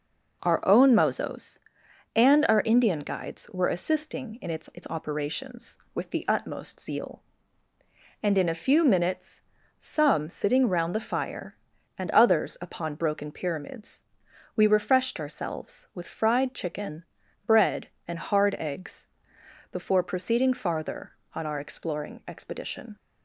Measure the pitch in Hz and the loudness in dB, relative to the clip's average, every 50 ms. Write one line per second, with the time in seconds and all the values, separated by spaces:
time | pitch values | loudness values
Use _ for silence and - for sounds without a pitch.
0 | _ _ _ _ _ _ _ _ - 180 170 - - - 202 240 269 269 240 190 | _ _ _ _ _ _ _ _ 0 0 0 2 4 4 6 6 8 8 6 6
1 | 160 139 127 - - - - - - - - - _ _ _ _ _ _ - _ | 4 2 0 -2 -4 -4 -4 -6 -6 -6 -6 -12 _ _ _ _ _ _ -20 _
2 | _ _ _ 220 233 269 285 302 294 - 220 214 - - 226 247 247 208 165 147 | _ _ _ 4 6 6 6 6 4 4 2 2 4 4 4 4 4 4 0 0
3 | 147 - 143 - - - - - - - - 180 180 - 170 175 - - 311 302 | -4 -6 -8 -6 -8 -8 -8 -8 -10 -8 -2 -2 0 0 0 -2 0 0 0 0
4 | - - - - 131 - 214 247 - 170 160 160 - - _ - - - 165 156 | 0 -4 -6 -8 -8 -8 -10 -8 -6 -6 -6 -6 -8 -12 _ -12 -10 -6 -8 -6
5 | - 151 147 151 147 147 151 - - - - - - - - _ _ _ _ - | -4 -4 -4 -4 -4 -4 -6 -8 -8 -10 -10 -8 -8 -10 -10 _ _ _ _ -8
6 | 185 _ - 160 - - 214 - - - 151 - - - - - - - 143 139 | -6 _ -6 -4 0 0 -2 -2 -2 -6 -8 -6 -6 -8 -8 -8 -8 -6 -6 -6
7 | - - - - _ _ _ _ _ _ _ _ _ _ _ _ _ _ _ _ | -6 -8 -12 -16 _ _ _ _ _ _ _ _ _ _ _ _ _ _ _ _
8 | _ - _ _ - 208 202 190 180 165 165 - - 262 277 320 339 277 202 175 | _ -20 _ _ 0 2 2 4 2 2 0 -2 2 2 4 4 6 4 4 4
9 | 175 175 185 - - - - - _ _ _ _ _ _ _ _ - - - - | 2 0 -2 -4 -12 -20 -20 -20 _ _ _ _ _ _ _ _ -10 -4 0 2
10 | 302 285 190 147 151 156 - - - 196 240 262 262 214 180 170 165 170 180 220 | 4 4 4 2 0 -4 -2 0 2 4 4 4 4 4 2 0 0 0 -2 -4
11 | 220 - 180 156 139 - - - - 196 _ _ _ _ _ _ _ _ _ - | -2 -2 -2 -2 -2 -4 -6 -10 -10 -12 _ _ _ _ _ _ _ _ _ -8
12 | 185 - - 208 240 208 175 151 - 156 - - 180 - - - 165 156 147 156 | -6 2 6 6 6 6 4 2 0 -4 -6 -10 -10 -10 -8 -6 -6 -6 -4 -2
13 | 170 156 151 - 156 151 147 - - 180 170 151 143 - - 214 - - - - | -2 -2 -2 -2 -8 -10 -8 -4 -4 -2 -2 -4 -6 -8 -10 -12 -12 -14 -16 -18
14 | _ _ _ _ _ _ _ - - _ _ - 214 208 214 208 - - 262 262 | _ _ _ _ _ _ _ -20 -20 _ _ 2 4 4 4 2 4 2 2 2
15 | 254 - - - 151 147 - - - - - 73 - - - - - _ _ 175 | 2 -2 -6 -6 -6 -6 -6 -6 -6 -6 -6 -8 -10 -10 -14 -14 -14 _ _ -10
16 | 175 - - - 220 220 233 254 269 254 262 - - 175 - - 208 196 151 160 | -10 -10 -4 0 2 2 2 2 0 -2 _ -6 -6 -6 -4 -4 -6 -6 -8 -10
17 | - _ _ _ _ _ _ _ _ - 220 220 190 151 135 139 - - _ _ | -12 _ _ _ _ _ _ _ _ 4 4 6 6 4 0 -4 -8 -12 _ _
18 | _ - 170 165 - - 208 202 202 202 - - - 151 143 190 175 - - - | _ -8 -8 -8 -4 0 2 4 4 2 0 -2 -6 -6 -6 -8 -8 -8 -10 -10
19 | - _ _ _ _ _ _ _ - - - - - _ - 180 - - 196 185 | -10 _ _ _ _ _ _ _ -20 -20 -20 -20 -20 _ -10 -10 -2 2 2 2
20 | 180 - - 180 - - 233 240 262 262 247 - - 185 165 156 156 151 123 - | 2 0 -4 -4 0 0 2 2 4 2 2 0 -2 -2 -2 -2 -4 -4 -8 -8
21 | - - _ _ _ _ - 165 160 151 151 143 147 - - - - 165 151 151 | -12 -14 _ _ _ _ -8 -6 -6 -4 -4 -6 -6 -8 -10 -6 -4 -4 -4 -4
22 | 147 151 - - _ - 165 - - - 170 - - - - - - - 208 _ | -6 -8 -12 -12 _ -14 -12 -12 -10 -10 -8 -8 -6 -8 -8 -10 -10 -12 -14 _
23 | _ _ _ _ | _ _ _ _